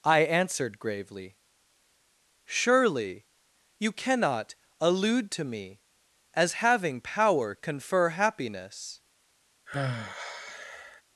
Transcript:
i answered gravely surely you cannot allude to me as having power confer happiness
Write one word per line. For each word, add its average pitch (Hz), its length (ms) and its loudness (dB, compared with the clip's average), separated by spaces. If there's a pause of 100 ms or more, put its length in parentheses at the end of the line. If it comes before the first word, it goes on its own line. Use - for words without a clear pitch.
i 156 160 6
answered 160 600 0
gravely 98 580 -8 (1080)
surely 143 800 2 (540)
you 214 120 0
cannot 190 640 0 (240)
allude 202 520 2
to 170 120 -4
me 104 380 -8 (520)
as 170 200 2
having 185 480 2
power 160 540 2
confer 170 540 0
happiness 127 920 -4 (2250)